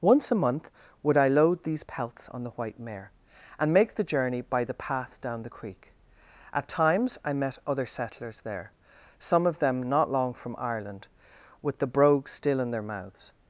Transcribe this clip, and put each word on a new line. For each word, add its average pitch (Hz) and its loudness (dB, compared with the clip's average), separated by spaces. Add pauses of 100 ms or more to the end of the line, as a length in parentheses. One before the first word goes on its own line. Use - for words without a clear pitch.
Once 247 4
a 254 4
month 147 0 (320)
would 147 4
I 139 6
load 156 4
these 156 -4
pelts - -8
on 123 -8
the 120 -8
white 117 -8
mare, 110 -12 (480)
and 151 2
make 214 4
the 208 -2
journey 127 0
by 123 -2
the 120 -6
path - -8
down 117 -8
the 113 -12
creek. - -16 (580)
At 143 -4
times 175 2
I 147 -2
met 139 -2
other 135 -2
settlers 117 -6
there, 101 -8 (440)
some 175 2
of 165 0
them 127 2
not 135 0
long 127 -2
from - -10
Ireland, 104 -8 (540)
with 147 -4
the 135 -2
brogue 143 4
still 139 0
in 120 -2
their 113 -2
mouths. 101 -10 (180)